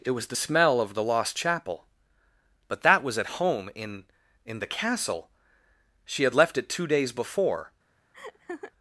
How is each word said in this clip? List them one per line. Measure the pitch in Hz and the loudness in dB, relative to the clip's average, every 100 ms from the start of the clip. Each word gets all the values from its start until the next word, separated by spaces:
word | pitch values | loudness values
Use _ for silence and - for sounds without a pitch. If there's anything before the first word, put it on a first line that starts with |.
It | - | -2
was | 123 - | -4 -4
the | 123 | -6
smell | - 156 165 123 | 0 4 6 4
of | 104 | 0
the | 104 | -2
lost | 107 117 107 - | 0 0 0 -4
chapel! | 170 165 - 82 _ _ _ _ _ _ _ _ _ | -2 -2 -4 -10 _ _ _ _ _ _ _ _ _
But | 101 | 2
that | 156 185 | 6 6
was | 135 110 | 2 -2
at | 101 - | -4 0
home | 180 123 95 - | 0 0 -6 -10
in | 107 101 92 _ _ _ - | -12 -12 -16 _ _ _ -12
in | 110 | -8
the | 98 | -6
castle! | - 226 247 - 85 - _ _ _ _ _ _ _ - | -4 -2 -2 -2 -6 -8 _ _ _ _ _ _ _ -10
she | - | 0
had | 135 | 2
left | 123 165 135 | 6 4 2
it | - | -4
two | - 165 | -6 0
days | 147 131 | 0 0
before! | 117 113 - 180 82 80 _ _ _ _ - - _ - 339 - _ | -4 -4 0 0 -2 -6 _ _ _ _ -18 -18 _ -14 -12 -14 _